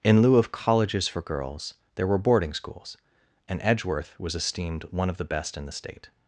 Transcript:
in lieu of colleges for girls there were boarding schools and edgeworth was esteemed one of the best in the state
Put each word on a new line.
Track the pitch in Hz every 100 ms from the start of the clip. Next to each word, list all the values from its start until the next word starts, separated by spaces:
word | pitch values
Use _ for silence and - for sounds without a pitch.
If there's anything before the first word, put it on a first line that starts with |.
in | 110 110
lieu | 120 127
of | 113
colleges | - - 113 107 101 -
for | 87
girls | - 76 67 76 - - _
there | - 95
were | 98
boarding | 110 117 80
schools | 76 - - - - _ _ _ _ -
and | 92
edgeworth | 107 113 92 76 78 -
was | 85
esteemed | 80 - - 85 80
one | - 90 92
of | 87
the | 80
best | 78 - 78
in | 71
the |
state | - - - - _